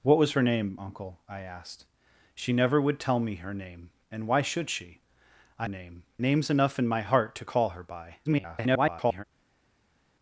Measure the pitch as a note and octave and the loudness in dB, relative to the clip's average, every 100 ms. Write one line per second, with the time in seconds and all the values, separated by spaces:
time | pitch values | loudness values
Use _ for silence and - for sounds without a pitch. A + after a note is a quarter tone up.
0 | B2+ D#3 D3 C#3 B2 A#2 G#2 F#2 G2 - | 6 6 6 4 2 2 -2 -6 -12 -10
1 | F#2+ E2+ - G2 F#2 F2 - - _ _ | -12 -14 -14 -14 -12 -14 -16 -20 _ _
2 | _ _ _ - - B2 B2+ D3 C#3+ D3 | _ _ _ -8 0 2 4 4 2 0
3 | - B2 A2+ F#2+ F2+ G2+ F#2+ F2 F2 _ | 0 0 0 -4 -8 -8 -10 -14 -20 _
4 | _ A2 A2 C3+ C#3 E3+ D#3 - F2 F2 | _ -8 0 0 2 -4 -4 -8 -10 -20
5 | _ _ _ - _ - A2+ F#2+ F2 E2+ | _ _ _ -20 _ -8 -6 -6 -12 -18
6 | _ - B2+ D3 C#3+ C#3+ C#3 - A#2 A2+ | _ -2 2 2 2 2 2 2 0 0
7 | G2 B2+ A2 - A2+ B2 A2 F2 E2+ E2+ | 2 0 0 -8 -2 0 0 -2 -14 -14
8 | E2 - D3+ D3 - - A#2 C3 D3 - | -14 -8 0 0 -2 -4 0 2 2 2
9 | A#2+ G2 G#2 _ _ _ _ _ _ _ | -2 -2 -10 _ _ _ _ _ _ _
10 | _ _ | _ _